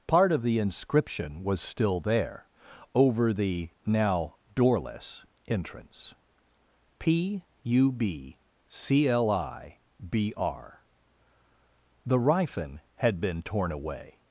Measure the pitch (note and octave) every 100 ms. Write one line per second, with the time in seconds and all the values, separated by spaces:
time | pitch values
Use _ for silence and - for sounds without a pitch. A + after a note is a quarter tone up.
0 | - E3 F#3+ D3+ A#2+ A2+ G2+ - - D3+
1 | D3 - E2 D2+ F#2+ G2 - - G#2+ F2+
2 | G#2 A2+ E2+ G2+ - _ - - - A#2+
3 | C3+ A2+ A#2 G2+ G2 F2+ E2 _ - A2
4 | G#2+ F2+ D#2+ _ _ - B2 A2 B1+ A1+
5 | - - - _ - A2 E2 - - -
6 | - - _ _ _ _ _ _ _ _
7 | - E3 F#3 G3+ _ _ A#2+ B2 C3+ B2
8 | G#2+ D2+ C2 - _ _ _ - - C#3
9 | C#3+ A#2+ A2+ G2 C3 - - - _ _
10 | F2 A2+ G#2 - F2+ B1+ A1+ - _ _
11 | _ _ _ _ _ _ _ _ _ _
12 | B2 B2+ B2 F3 E3 - D2+ C#2+ _ _
13 | - F#2 G2 E2+ - G#2 F2+ D2+ D2+ C2+
14 | - _ _